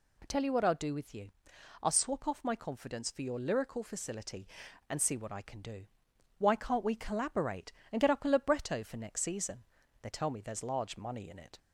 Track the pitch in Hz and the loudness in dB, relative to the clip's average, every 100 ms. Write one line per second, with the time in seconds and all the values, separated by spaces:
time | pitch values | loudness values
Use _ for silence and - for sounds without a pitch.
0 | _ _ - 277 277 254 202 160 151 147 | _ _ -2 0 4 6 6 4 0 -2
1 | - 110 98 _ - - - - 143 - | -6 -12 -12 _ -20 -20 -20 -2 2 2
2 | - 277 - 285 254 226 - 131 117 117 | 2 -2 -2 -2 -2 -2 -4 -8 -6 -6
3 | 117 - 127 120 127 240 262 240 214 202 | -6 -4 -4 -2 2 2 2 -6 -6 -8
4 | - 110 - 95 - - - - _ 143 | -6 -6 -8 -10 -12 -16 -16 -18 _ 0
5 | - 127 107 101 - 110 107 104 98 _ | 0 0 -4 -8 -8 -12 -10 -10 -14 _
6 | _ _ _ _ 202 226 - 247 208 226 | _ _ _ _ 4 4 2 2 2 -2
7 | - 214 285 - 139 95 - - - 220 | -2 -2 0 2 0 -2 -8 -20 -6 4
8 | 277 - 285 277 - 294 - 131 110 113 | 6 6 6 4 6 2 2 -4 -2 -8
9 | 107 - - 196 - 120 - _ _ _ | -6 -2 -2 -2 -4 -8 -16 _ _ _
10 | 110 - 156 113 107 110 117 131 110 - | -10 -2 -2 -2 -6 -6 -2 -2 -2 -6
11 | 110 123 95 95 80 - _ | -6 -8 -10 -14 -16 -20 _